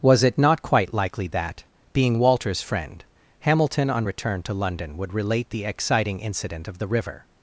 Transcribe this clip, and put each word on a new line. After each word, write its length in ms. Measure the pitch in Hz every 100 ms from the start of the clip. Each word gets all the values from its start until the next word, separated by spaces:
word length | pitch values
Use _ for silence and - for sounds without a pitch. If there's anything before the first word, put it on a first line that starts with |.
Was 200 | 131 127
it 140 | 127 -
not 260 | 147 156
quite 320 | - 123 95
likely 320 | 107 95 - 90
that, 360 | 90 82 - - _ _
being 240 | 135 127 113
Walter's 460 | 127 127 113 90
friend, 420 | - 98 - 92 - _ _ _
Hamilton 480 | 151 156 151 - 139
on 160 | 117
return 400 | 107 - 113 95
to 100 | 90
London 440 | 98 98 85 82 76
would 160 | 95
relate 360 | 104 104 113 123
the 160 | 113
exciting 560 | 101 - - 120 107 95
incident 480 | 107 95 87 82 82
of 100 | 92
the 80 | 98
river? 400 | 117 - - _ _